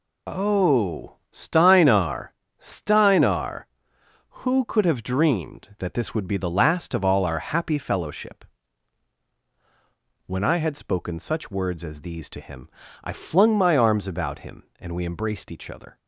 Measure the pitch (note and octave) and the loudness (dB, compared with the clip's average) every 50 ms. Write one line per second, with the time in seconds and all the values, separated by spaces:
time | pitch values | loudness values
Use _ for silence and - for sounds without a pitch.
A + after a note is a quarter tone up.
0 | _ _ _ _ _ - C#3 F3 G3+ G#3 G#3 G3+ F#3+ E3 C#3 A#2+ G#2 F2+ D#2+ C2+ | _ _ _ _ _ -10 -6 -4 -2 0 2 4 4 4 4 4 2 0 -4 -8
1 | A#1+ - - _ _ _ - - - - - D#3+ E3+ F#3 F#3+ F#3 E3+ C#3 A2 G2+ | -10 -14 -18 _ _ _ -12 -12 -10 0 2 6 6 8 8 8 8 8 6 6
2 | F2 D#2 C2 A1 G#1 - _ _ _ _ _ _ - - - - _ - G#3+ G#3+ | 4 0 -4 -6 -8 -12 _ _ _ _ _ _ -14 -12 -12 -10 _ 2 4 4
3 | G#3+ G3+ G3 F3+ C3+ G#2 F#2 D#2 C2+ A1+ G1+ G1+ - _ _ _ _ _ _ _ | 6 6 6 6 4 4 2 0 -2 -6 -8 -10 -14 _ _ _ _ _ _ _
4 | _ _ _ _ _ _ _ - - B3+ C4 C4 B3 - - A3+ F#3+ F3 C3+ A#2 | _ _ _ _ _ _ _ -6 -2 0 0 0 0 0 -4 0 0 0 -2 -2
5 | A2 - B2 C3+ E3 D#3+ B2 F#2 D2 A1+ G#1 - - - G#2 _ F#2 F2+ _ - | -4 -4 0 2 2 2 2 0 -4 -10 -14 -18 -20 -20 -10 _ -8 -4 _ -4
6 | - - - A2 F#2+ F2 G2 F#2 E2+ F2 E2+ F#2+ A2+ D3 F3 E3+ - - - A2 | -4 -2 -4 -4 -2 -2 -2 -2 -2 -2 0 2 2 2 2 -2 -4 -4 -4 0
7 | F#2 F#2+ F#2+ G2 F#2+ F2 E2 D#2+ - - - E3 - - D#3 C#3+ - - A2 F#2+ | 2 2 2 2 0 -2 -2 -4 -6 -4 -4 -4 -2 -2 -4 -6 -2 -4 -4 -2
8 | E2 D2+ D2 - - - - _ - - _ _ _ _ _ _ _ _ _ _ | -2 -6 -8 -10 -14 -14 -16 _ -20 -20 _ _ _ _ _ _ _ _ _ _
9 | _ _ _ _ _ _ _ _ _ _ _ _ _ _ _ _ _ _ _ _ | _ _ _ _ _ _ _ _ _ _ _ _ _ _ _ _ _ _ _ _
10 | _ _ _ _ _ - F#2 F#2 G2 A#2+ E3 F3 D#3 D#3+ D3 - - - G2 F2 | _ _ _ _ _ -6 -4 0 0 0 0 0 0 -2 -4 -6 -4 -2 -2 -2
11 | - - E2+ E2 - - D#3 D#3 - - F#2+ F#2+ F#2 F#2 F2+ D#2 E2+ D#2 D2+ D2 | -2 -6 -8 -6 -4 -4 -4 -4 -4 -6 -4 -2 -2 -2 -2 -4 -6 -8 -8 -8
12 | C#2+ F2 E2+ E2 D#2+ - - D2+ - - C#2+ B1+ B1+ - _ - - - - - | -8 -8 -8 -8 -8 -8 -10 -12 -12 -12 -14 -14 -14 -18 _ -20 -20 -20 -20 -12
13 | - - F2 - - - - F3 G#3+ A3+ G#3+ G#3 F#3+ F3+ D#3+ C3+ A#2 A2 G#2+ G#2 | -10 -10 -10 -8 -10 -2 2 4 4 4 4 2 2 2 4 4 4 4 2 0
14 | F2+ G2 E2+ F2 D#2+ C#2+ C#2+ - - - G1+ - _ _ _ _ - E2+ E2+ F2+ | -2 -4 -4 -4 -4 -4 -6 -8 -14 -16 -16 -16 _ _ _ _ -8 -6 -4 -4
15 | F2 F2 E2+ E2 A2 A2 G#2+ - - - E2+ - - - - - - - - _ | -4 -4 -4 -4 -4 -6 -4 -6 -8 -12 -12 -12 -10 -14 -14 -14 -16 -20 -20 _
16 | _ | _